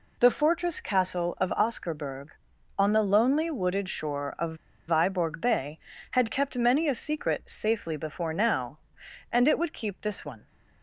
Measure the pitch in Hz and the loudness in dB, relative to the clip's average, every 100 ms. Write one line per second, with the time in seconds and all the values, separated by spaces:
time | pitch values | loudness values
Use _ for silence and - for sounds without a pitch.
0 | _ _ 247 - 302 330 349 - - 196 | _ _ 4 6 2 2 0 -2 0 0
1 | 185 180 175 - 185 190 226 - 180 151 | 0 0 -2 -2 -2 2 0 0 -6 -4
2 | 143 135 143 - _ _ _ - 202 214 | -6 -8 -12 -18 _ _ _ 0 2 2
3 | 202 202 247 294 330 269 180 190 190 - | 4 4 4 2 0 0 0 0 -4 -4
4 | 151 143 143 - 165 160 _ _ - 160 | -4 -2 -4 -4 -6 -6 _ _ 0 2
5 | 180 185 165 160 233 185 139 160 - - | 2 0 -2 -2 0 0 -2 -12 -20 -20
6 | - - 226 - 277 247 240 269 330 240 | -2 0 0 0 -2 0 2 2 0 -2
7 | - 302 170 156 - - 214 220 - 156 | -2 -2 -2 -2 -2 -2 0 -2 -4 -6
8 | 156 - 165 160 226 147 123 147 _ - | -6 -4 -4 0 0 0 -4 -10 _ -20
9 | - - - 240 247 277 320 - 214 - | -20 -20 -2 2 4 2 -2 -4 -6 -4
10 | - - 143 110 - _ _ _ | -4 -4 -6 -12 -16 _ _ _